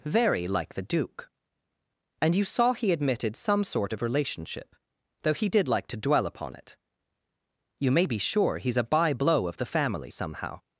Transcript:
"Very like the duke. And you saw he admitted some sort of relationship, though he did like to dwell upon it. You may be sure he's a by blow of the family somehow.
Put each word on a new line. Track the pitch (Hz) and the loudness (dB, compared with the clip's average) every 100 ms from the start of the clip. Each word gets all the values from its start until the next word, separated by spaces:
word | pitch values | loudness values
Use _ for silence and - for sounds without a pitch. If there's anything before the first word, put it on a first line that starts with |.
"Very | 151 202 226 101 90 | 0 2 2 2 2
like | 92 - | 0 -2
the | - | -8
duke. | 95 165 113 - - _ _ _ _ _ _ _ _ _ | -2 -2 -2 -6 -18 _ _ _ _ _ _ _ _ _
And | 160 | 2
you | 180 | 2
saw | 202 - 240 | 0 2 2
he | 240 208 | 2 0
admitted | 165 143 120 113 | 2 0 0 -2
some | 113 - 208 | -2 0 2
sort | 202 120 101 | 2 -2 -2
of | 104 | -2
relationship, | 117 135 143 - 80 - - _ _ _ _ _ | 0 0 -2 -6 -8 -10 -12 _ _ _ _ _
though | 156 | -2
he | 147 208 | 0 2
did | 214 143 | 2 2
like | 110 - | 0 -2
to | 110 | -4
dwell | 135 143 | 2 2
upon | 90 - 69 | 2 -6 -10
it. | 58 - - _ _ _ _ _ _ _ _ _ _ | -10 -18 -20 _ _ _ _ _ _ _ _ _ _
You | 135 | 2
may | 143 | 2
be | 180 107 | 2 -2
sure | - 208 160 85 | 0 0 0 0
he's | 117 120 | 0 0
a | |
by | 113 156 165 | 0 0 2
blow | 123 143 151 90 | 2 2 2 0
of | - | -4
the | |
family | 123 160 139 90 62 | -4 -2 -2 -2 -6
somehow. | - 82 76 78 - _ | -6 -6 -6 -8 -10 _